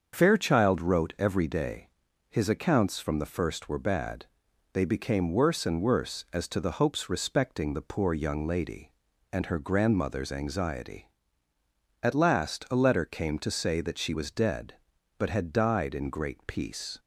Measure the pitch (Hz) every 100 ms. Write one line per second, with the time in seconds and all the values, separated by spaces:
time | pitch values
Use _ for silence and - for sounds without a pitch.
0 | _ - 180 214 - 131 101 90 85 87
1 | 80 - 101 95 78 82 65 55 - _
2 | _ _ _ 120 104 104 - 139 95 -
3 | - 78 73 - 82 - - 71 85 92
4 | 57 57 - _ _ _ _ 95 90 104
5 | - 101 87 95 151 165 - 82 107 101
6 | - - - 87 - 101 85 - 147 -
7 | - 90 - - 131 - 76 71 - -
8 | 95 80 73 73 76 87 73 50 - _
9 | _ _ _ 95 85 85 71 98 110 98
10 | 69 65 67 69 73 80 85 65 57 50
11 | _ _ _ _ _ _ _ _ _ _
12 | 120 135 170 117 78 - - 127 131 98
13 | 78 - 80 76 - - 90 82 82 76
14 | - 80 71 - 110 62 60 - _ _
15 | _ _ 95 104 82 95 110 107 71 71
16 | 69 78 73 67 - - 58 - - -